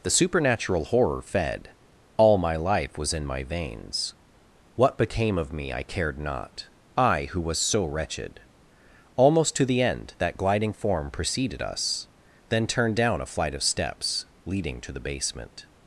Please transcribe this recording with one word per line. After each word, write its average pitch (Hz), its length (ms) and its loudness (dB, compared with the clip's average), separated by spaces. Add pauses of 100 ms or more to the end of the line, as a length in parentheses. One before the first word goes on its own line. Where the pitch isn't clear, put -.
The 92 60 -2
supernatural 123 760 2
horror 82 380 2
fed; 64 520 -2 (440)
all 107 200 8
my 82 180 0
life 82 420 -2
was 76 160 -2
in 76 120 -4
my 65 180 -4
veins. 58 680 -8 (640)
What - 220 4
became 110 400 0
of 78 140 -4
me 71 200 -6
I 64 120 -6
cared 76 360 -4
not, 69 500 -8 (260)
I 95 300 2
who 90 140 -4
was 80 200 -2
so 101 260 0
wretched. 73 560 -6 (760)
Almost 151 400 6
to 139 100 4
the 123 160 2
end, 69 360 -2
that 87 200 -2
gliding 101 360 2
form 80 360 -2
preceded 85 520 -4
us, - 460 -6 (420)
then 113 180 2
turned 113 280 0
down 113 260 2
a 69 40 -6
flight 78 280 -2
of 69 100 -4
steps - 640 -2 (200)
leading 78 360 -4
to - 100 -12
the 67 80 -8
basement. 65 680 -8 (180)